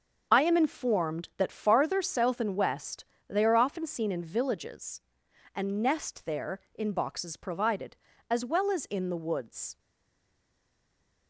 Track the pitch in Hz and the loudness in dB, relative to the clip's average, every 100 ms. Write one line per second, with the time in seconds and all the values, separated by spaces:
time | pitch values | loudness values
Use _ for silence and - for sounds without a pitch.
0 | _ _ _ 233 320 339 320 - 254 202 | _ _ _ 4 6 4 4 0 0 2
1 | 160 160 - - 185 - - 233 302 381 | 2 -4 -8 -2 -2 2 4 6 4 0
2 | - - 240 240 214 185 175 139 - - | -2 0 0 0 -2 0 0 -2 -8 -14
3 | - _ _ 208 220 226 254 - 311 - | -18 _ _ 0 4 4 2 -2 -8 -4
4 | 214 175 165 196 277 185 - 67 - - | -2 -2 -2 -2 -2 -4 -8 -12 -14 -14
5 | _ _ _ _ - - 196 202 233 311 | _ _ _ _ -14 -6 -4 0 0 0
6 | - - - 151 117 190 _ - 214 180 | -6 -10 -6 -6 -6 -8 _ -6 -4 -2
7 | 131 - 180 - - 170 214 202 120 - | -4 -4 -8 -8 -8 -2 -2 -2 -6 -14
8 | _ _ _ 240 233 330 403 370 - 196 | _ _ _ -2 0 0 0 -2 -4 -4
9 | 185 170 160 151 117 - - - _ _ | -2 -4 -2 -2 -4 -12 -14 -14 _ _
10 | _ _ _ _ _ _ _ _ _ _ | _ _ _ _ _ _ _ _ _ _
11 | _ _ | _ _